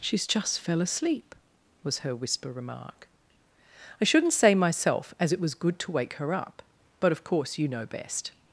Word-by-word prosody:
'She's 205 -4 -1
just 215 -2 +1
fell 170 -1 -1
asleep,' 310 - -1 0.5
was 140 - -2
her 135 -4 -5
whisper 125 +1 -3
remark. 120 - -13 0.9
'I - - +4
shouldn't 320 +8 +6
say 220 -10 +8
myself 175 -3 +1
as 175 -1 +1
it 180 - 0
was 160 -6 -1
good 175 +4 -1
to 190 - -5
wake 125 -7 -2
her 150 +3 -4
up, - - -6 0.4
but 180 -3 +5
of 155 - -7
course 155 -5 -2
you 150 - +1
know 120 -5 -6
best. - - -6
170 Hz, 185 wpm, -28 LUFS, 135-190 Hz, 0.9 s, say